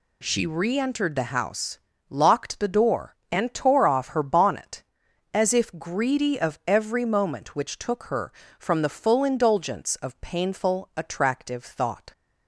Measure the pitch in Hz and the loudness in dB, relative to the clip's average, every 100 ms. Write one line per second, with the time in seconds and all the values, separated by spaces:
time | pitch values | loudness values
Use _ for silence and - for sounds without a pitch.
0 | _ _ - 202 175 160 214 269 262 247 | _ _ -6 -4 -2 -2 -2 -2 -4 -2
1 | 180 135 117 127 98 - - - _ _ | -2 -2 -2 -4 -4 -8 -10 -12 _ _
2 | _ 139 156 233 - - 202 202 233 131 | _ 4 4 4 0 -6 -2 2 2 0
3 | 67 _ _ 180 240 - 262 277 180 131 | -6 _ _ -4 -2 0 4 6 4 4
4 | - 160 143 170 196 156 - - _ _ | 0 -4 2 4 4 2 -10 -18 _ _
5 | _ _ _ 208 220 240 226 165 170 180 | _ _ _ 0 2 2 0 -8 -6 -2
6 | 240 285 285 285 160 151 - 208 214 240 | 0 0 0 0 -2 -4 0 2 2 -2
7 | 240 208 196 120 - 143 139 - - 240 | 0 0 0 -4 -8 -8 -6 -6 -6 -6
8 | - 127 92 - - _ - 160 151 - | -4 -4 -4 -12 -20 _ -2 0 0 -2
9 | 220 247 277 262 233 208 156 95 - - | 2 2 2 2 2 2 -2 -8 -8 -6
10 | 135 _ - 175 185 190 190 185 190 - | -8 _ -8 -4 -4 -2 -2 -2 -6 -10
11 | 160 - 139 127 - 123 - - 120 - | -10 0 0 0 -8 -10 -10 -4 -2 -4
12 | - _ _ _ | -16 _ _ _